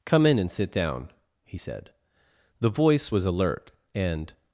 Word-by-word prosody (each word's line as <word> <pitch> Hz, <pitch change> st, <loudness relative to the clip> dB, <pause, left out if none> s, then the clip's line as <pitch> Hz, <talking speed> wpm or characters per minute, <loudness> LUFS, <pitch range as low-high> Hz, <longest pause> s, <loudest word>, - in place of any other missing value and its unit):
"Come 160 Hz, -1 st, +6 dB
in 150 Hz, -6 st, +6 dB
and 90 Hz, -3 st, -2 dB
sit -, -, -3 dB
down," 60 Hz, +1 st, -3 dB, 0.3 s
he -, -, -12 dB
said. -, -, -10 dB, 0.7 s
The 115 Hz, 0 st, +3 dB
voice 150 Hz, +4 st, +3 dB
was 100 Hz, -3 st, +1 dB
alert 90 Hz, 0 st, -1 dB, 0.2 s
and 85 Hz, -5 st, -3 dB
100 Hz, 160 wpm, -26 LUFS, 90-145 Hz, 0.7 s, Come